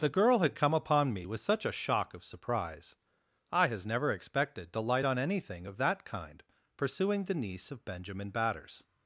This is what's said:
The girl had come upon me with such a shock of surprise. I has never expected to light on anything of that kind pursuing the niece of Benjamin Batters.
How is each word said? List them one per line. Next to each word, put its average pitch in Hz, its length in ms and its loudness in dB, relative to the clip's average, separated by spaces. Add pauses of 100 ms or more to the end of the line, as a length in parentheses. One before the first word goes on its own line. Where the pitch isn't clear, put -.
The 147 80 2
girl 214 300 6
had 165 160 2
come 147 180 4
upon 147 400 4
me 90 140 -4
with 107 160 -4
such - 240 2
a 104 80 0
shock 113 400 0
of - 100 -12
surprise. - 720 -4 (560)
I 175 160 4
has 101 180 -4
never 120 280 0
expected 95 580 -2
to 113 80 -2
light 123 260 2
on 131 140 2
anything 127 480 -4
of 98 120 -10
that 165 260 0
kind 78 400 -10 (320)
pursuing 196 480 0
the 190 80 -2
niece 101 380 -4
of 131 120 -10
Benjamin 95 460 -6
Batters. 110 560 -2 (200)